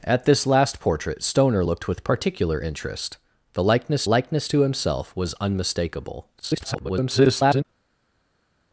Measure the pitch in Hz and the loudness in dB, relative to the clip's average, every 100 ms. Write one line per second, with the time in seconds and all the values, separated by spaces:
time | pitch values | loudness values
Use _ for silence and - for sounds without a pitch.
0 | - 127 - 139 131 135 135 - - 80 | 0 0 4 2 4 2 2 0 -2 -2
1 | 85 - - - 135 104 85 85 - 90 | -4 -6 -2 2 4 4 0 -2 -4 -4
2 | - 123 - 180 87 76 80 73 64 52 | -2 -2 -2 -2 -2 -2 -4 -8 -10 -10
3 | - - _ _ _ - 95 113 - 147 | -12 -14 _ _ _ 0 2 2 0 -2
4 | - 117 - 151 - 147 139 135 - 67 | 2 0 2 -4 0 2 2 0 -2 -4
5 | - - 90 - 101 98 90 - 87 - | -6 -6 -6 -2 -2 -2 -2 -4 -4 -6
6 | - - - _ - 156 - - - 92 | -10 -14 -16 _ -6 -6 -4 -8 -4 -2
7 | 131 - 139 - 135 139 - _ _ _ | 0 4 4 6 2 2 -2 _ _ _
8 | _ _ _ _ _ _ _ | _ _ _ _ _ _ _